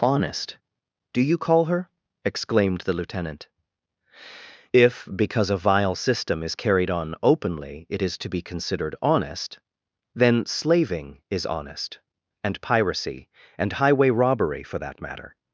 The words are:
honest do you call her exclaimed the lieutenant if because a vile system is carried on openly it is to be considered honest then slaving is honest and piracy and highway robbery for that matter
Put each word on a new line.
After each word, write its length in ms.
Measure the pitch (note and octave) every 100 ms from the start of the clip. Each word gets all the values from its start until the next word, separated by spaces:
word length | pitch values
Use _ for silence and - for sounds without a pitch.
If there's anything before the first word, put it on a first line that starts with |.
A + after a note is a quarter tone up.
honest 560 | B2 C#3 D#2+ - - - _ _ _ _ _
do 80 | B2
you 160 | C3+ E3
call 280 | - E3
her 220 | D#3+ F3 F3+ _ _ _
exclaimed 560 | G2+ - - A2+ G2 F2+
the 120 | -
lieutenant 560 | F2 E2+ F#2+ E2 D2+ - _ _ _ _ _ _ - - - - - _
if 340 | B2+ A#2+ - -
because 360 | F#2 G#2+ A#2+ F#2+
a 60 | G2
vile 380 | G2 G2 G2
system 480 | F2+ - A#2+ - D#2+
is 140 | D#2+ -
carried 340 | A2+ F#2+ F2+
on 240 | F2 D#2 -
openly 640 | B2 D#3 F#2 D#2+ C#2 D2 -
it 120 | G2
is 140 | F#2 -
to 120 | F2+
be 100 | F2
considered 560 | - F2 - F2 D#2 -
honest 580 | C#3+ D#3 C#2+ D#2+ - - _ _ _ _ _
then 320 | A#2 A#2+ A#2+ -
slaving 720 | - D3 E3+ C#3+ E2+ C#2+ C#2 _
is 160 | F#2 E2
honest 540 | D#2+ C#2+ - - - _ _ _ _
and 200 | G#2 F#2+
piracy 640 | - A#2 F#2+ D#2 E2+ C2 - _ - -
and 160 | F#2+
highway 360 | - C#3 C3+ C3+
robbery 540 | A2+ B2+ B2+ E2+ C#2
for 140 | - D#2
that 240 | C#2+ -
matter 340 | C#2+ C2+ - _ _